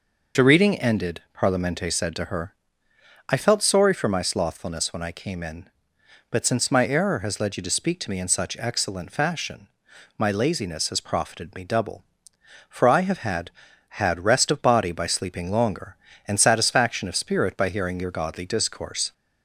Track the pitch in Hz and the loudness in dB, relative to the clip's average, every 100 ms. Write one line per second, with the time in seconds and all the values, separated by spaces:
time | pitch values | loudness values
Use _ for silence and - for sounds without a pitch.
0 | _ _ _ - 131 160 202 190 123 107 | _ _ _ 4 8 8 6 2 0 0
1 | 90 82 _ - 98 92 90 85 87 - | -2 -6 _ -2 0 0 -2 -4 -4 -4
2 | 85 80 85 90 87 _ _ _ _ _ | -4 -6 -6 -6 -8 _ _ _ _ _
3 | _ - - - - 208 - 196 202 185 | _ -20 -4 0 4 4 4 4 4 2
4 | 117 92 87 101 82 - 87 80 - 87 | 0 0 0 -2 -2 -4 -10 -6 -6 -6
5 | 85 - 104 90 82 82 - _ _ _ | -10 -8 -10 -8 -10 -12 -18 _ _ _
6 | _ - _ 120 - 123 - 131 117 143 | _ -20 _ -2 0 0 2 2 2 0
7 | 202 135 101 - 104 98 90 - 165 175 | 0 -2 -4 -4 -4 -4 -4 -4 -2 -6
8 | - 92 92 - 87 - 113 - - 95 | -6 -6 -2 -2 -2 -4 -4 -4 -4 -6
9 | 85 - 156 165 - - - _ _ - | -8 -2 -2 -2 -8 -10 -18 _ _ -20
10 | - - 107 101 135 170 95 78 - 95 | -20 0 0 2 0 0 -4 -4 -4 -4
11 | - 87 78 - 87 95 92 113 110 - | -2 -2 -2 -10 -14 -12 0 0 0 -10
12 | _ _ - _ _ - _ - 123 151 | _ _ -20 _ _ -20 _ 4 6 6
13 | 185 185 113 87 85 _ - _ _ - | 2 -2 -2 -4 -6 _ -20 _ _ -2
14 | 95 85 98 123 - 147 123 117 95 82 | 0 2 2 4 4 2 4 4 2 -4
15 | 87 - 95 - 87 107 117 90 - - | -4 -4 -4 -6 -2 0 0 -2 -12 -18
16 | _ - - 101 - 113 - 135 120 - | _ -16 -4 4 6 6 4 2 2 -2
17 | 92 - - 196 101 - 95 101 90 90 | -4 -6 -2 0 0 0 -2 0 -2 -2
18 | 90 87 80 85 92 110 - - 82 - | -4 -4 -6 -6 -4 -2 -2 -4 -10 -6
19 | - _ _ _ | -6 _ _ _